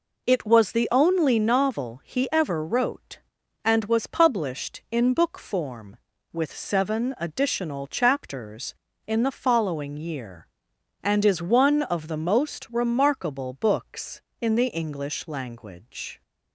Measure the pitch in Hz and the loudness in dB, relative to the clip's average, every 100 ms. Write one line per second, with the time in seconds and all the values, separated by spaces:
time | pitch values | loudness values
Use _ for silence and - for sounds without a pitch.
0 | _ _ - 254 208 226 214 233 240 262 | _ _ 0 0 6 4 6 0 2 4
1 | 320 370 294 226 214 247 277 226 123 120 | 4 4 2 2 2 2 2 -2 -8 -10
2 | _ 247 269 320 262 160 160 233 208 - | _ -4 0 0 0 -2 -2 -2 -2 -6
3 | _ - _ _ _ _ 220 226 208 226 | _ -20 _ _ _ _ 0 0 2 -2
4 | - - 330 214 143 135 - - _ 233 | -2 4 4 4 -4 -6 -10 -14 _ 0
5 | 247 254 339 - - 190 143 120 104 98 | 2 2 0 -2 -4 -2 -2 -8 -14 -18
6 | _ _ _ 165 156 - - 196 190 220 | _ _ _ -4 -4 -6 -2 0 0 -2
7 | 247 269 170 - 277 - 170 139 139 - | -2 -4 -6 -2 -2 -2 -6 -6 -8 0
8 | 247 285 - 131 107 107 - _ _ _ | 2 2 -4 -10 -10 -12 -14 _ _ _
9 | - 220 254 - 262 240 208 160 143 147 | -4 0 0 0 0 2 0 -2 -4 -6
10 | 165 151 107 85 - _ _ _ _ _ | -6 -6 -8 -14 -20 _ _ _ _ _
11 | 208 208 208 180 170 240 277 294 294 175 | 0 4 4 2 2 4 4 2 0 -2
12 | 151 156 160 226 302 - - 233 240 240 | -2 -4 2 2 0 -8 -6 -2 0 2
13 | 285 277 160 135 131 127 220 143 - - | 2 2 -4 -4 -8 0 2 2 -2 -16
14 | - - _ _ 226 220 254 165 160 139 | -14 -16 _ _ 0 2 0 -2 -6 -6
15 | 143 - - 143 123 117 107 90 107 - | -6 -6 -6 -6 -6 -10 -12 -14 -16 -14
16 | - - _ _ _ | -14 -16 _ _ _